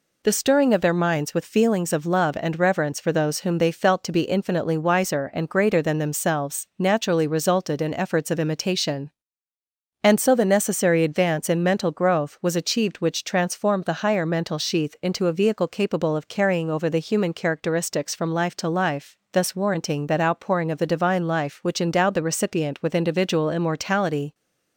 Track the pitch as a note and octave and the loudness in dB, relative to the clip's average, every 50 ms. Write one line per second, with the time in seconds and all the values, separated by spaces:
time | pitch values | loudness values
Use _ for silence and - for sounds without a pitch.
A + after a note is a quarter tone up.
0 | _ _ _ _ _ G#3+ G#3 - - C4+ C4+ C#4+ C#4 C4 A3 F3+ F#3+ E3+ E3+ F3 | _ _ _ _ _ -2 -2 0 2 2 4 4 4 4 2 4 2 2 2 2
1 | F3 E3+ E3 D3 D3+ - - E3+ - - - G#3+ A3 A#3 A3 F#3 F3 E3 F3 D#3 | 2 2 0 0 -2 -2 -4 -6 -6 0 2 2 4 4 2 0 0 -2 -2 -4
2 | D3+ E3+ F3+ F#3 F3+ D#3 C#3 - - E3+ D#3+ D#3+ F3+ F#3 F#3+ F#3 D#3 D3 C#3+ - | -2 0 0 2 0 0 -2 -2 -4 -4 0 2 2 2 2 0 -2 -2 -4 -4
3 | - E3 D#3 E3 D3+ D3+ D3 - - F3+ F3 E3 E3 E3 E3 - - F#3+ F#3 F3+ | -4 0 0 2 0 0 -2 -2 -2 -2 0 2 0 0 0 2 2 2 2 2
4 | - - E3 E3+ D#3 - - G3 - - F#3 E3 - D#3+ D#3+ D#3+ D#3 F3 F3 F#3 | -2 -2 0 0 0 2 -2 -2 0 0 -2 -2 0 0 -2 0 2 2 2 2
5 | F#3+ - E3+ C#3+ C#3 - - D#3+ D#3+ - - F#3 G3+ G#3+ F#3+ E3 D3+ D#3+ D#3 D#3 | 0 0 -2 -4 -4 -4 -4 -6 -6 0 0 2 2 4 2 2 2 2 0 0
6 | D3+ D3+ D3 - - F3 D#3+ D3 C#3+ D3 - - - _ _ - F3+ F#3 G3+ A3 | 0 -2 -4 -2 0 0 0 0 -2 -4 -6 -10 -12 _ _ -2 0 2 2 0
7 | - G3+ F3 E3 D#3 D3 D#3 D#3+ D3+ F#3 F3+ F#3 - - D3+ C#3+ D#3+ D#3 - - | 0 0 2 2 2 2 0 0 2 2 2 2 0 -2 -2 -2 -2 -4 -2 -4
8 | F#3 - - D#3+ D3+ - E3 D#3 D#3+ D#3 D#3 - - F#3+ F#3 - - E3 C#3+ C#3 | -4 0 0 -2 0 0 -2 0 0 -2 -2 -2 -2 -2 -2 -2 -2 -2 -4 -4
9 | C#3 D3 _ _ _ _ _ _ _ _ _ _ _ _ _ _ _ _ _ _ | -8 -12 _ _ _ _ _ _ _ _ _ _ _ _ _ _ _ _ _ _
10 | - G#3 G#3+ G#3 - C4 C4 A#3+ G#3+ F#3+ G3 G#3 - - G3 - G3+ F3+ E3+ E3 | 4 4 4 4 4 4 4 4 4 4 4 2 2 0 -2 0 2 4 4 4
11 | E3 D#3 D3+ - F3+ F3 D#3+ D#3 - - E3+ E3+ F3 F3+ G3 G#3 - E3+ D3+ - | 2 2 2 0 0 2 0 -2 0 0 0 2 2 2 0 2 0 -4 -2 2
12 | F3+ F#3 F3+ D#3+ C#3+ - - _ - F3 E3+ F3 E3 - - A#3 A3 G3 - - | 2 2 2 2 0 -4 -8 _ -4 -2 -2 0 -2 -2 0 0 0 0 -2 -2
13 | F3 E3 - - - - - F#3 F3 F3+ - - - G#3 G3+ F#3+ F3+ - D#3+ - | -2 -2 -2 -2 -8 -2 0 0 0 0 -4 -2 0 0 0 0 -2 -4 -4 -2
14 | - G#3 G#3+ F#3+ E3 E3 E3 E3 E3 - E3 D3 - - - E3 D3+ D3 - _ | 0 0 0 0 0 0 -2 -2 -2 -4 -4 -4 -4 -2 0 0 0 -2 -6 _
15 | - F3+ F#3 - F#3+ F3 D#3+ F3 G3+ A3 G#3+ - F3+ E3 - - G3+ G3+ - D#3+ | -6 -4 -2 0 -2 0 0 2 0 0 2 0 -4 -4 -2 -4 -2 -2 0 -2
16 | F3 D#3+ D#3 D3+ - _ - - G3+ G3 F#3 E3+ E3 D#3+ D#3 D#3 F3 D#3+ D#3 E3 | 0 0 -2 -2 -4 _ -2 0 0 2 2 0 -2 -2 -4 -2 -2 0 -2 -2
17 | D#3 - G#3+ G#3+ G3 E3+ E3 - - E3+ D#3+ - - E3+ D#3+ E3+ E3 - - D#3 | -2 0 0 0 0 0 -4 -2 -2 -2 -2 -2 -2 -2 -2 -2 -2 -2 -4 -4
18 | C#3+ - - - E3+ E3 D#3+ E3+ E3+ F3 - - - E3 E3 F3+ F#3 E3+ C#3+ C#3+ | -4 -4 -6 -4 -4 -2 0 -2 -2 -2 -4 -4 -4 -2 -2 0 0 -2 -2 -4
19 | - - _ _ _ _ - F#3 F3+ - - F3+ G3 G#3 F#3+ E3 - - D#3 C#3+ | -8 -14 _ _ _ _ -2 0 0 0 -4 -2 -2 -2 -2 -2 -2 -4 -4 -4
20 | D3 D3 D#3 D#3 E3 E3 E3+ _ - - F#3+ F3 E3 D#3+ D#3+ C#3 E3+ D#3 E3+ D#3+ | -2 -2 0 2 2 0 0 _ -2 -2 0 0 0 -2 -2 -2 -2 -2 0 0
21 | F3 F3+ F#3+ F#3 E3+ E3 E3 D#3+ D3 C#3+ - - - F3 - - F3+ E3+ - F3 | 0 0 0 0 0 0 -2 -2 -2 -4 -8 -4 -4 -4 -2 0 -2 0 2 2
22 | F3+ G3+ G3 E3+ D#3 D#3+ D#3 - G#3+ G3 - E3+ D#3 D3 C3+ - - D#3+ - F3 | 2 2 0 0 -2 -2 -2 -2 -4 -2 -2 -2 -2 -2 -4 -4 -4 -2 0 0
23 | E3+ E3 D#3+ F3+ F#3 F3+ F3+ D#3+ D#3 D#3 D3+ E3+ E3+ D#3+ D#3 D#3 - - G3 G3+ | 0 0 0 0 0 0 0 0 0 0 0 0 0 -2 -2 -4 -2 -2 0 0
24 | G3+ E3+ D3+ D3 C#3+ D3 _ _ _ _ _ _ _ _ _ | 0 0 -2 -2 -4 -6 _ _ _ _ _ _ _ _ _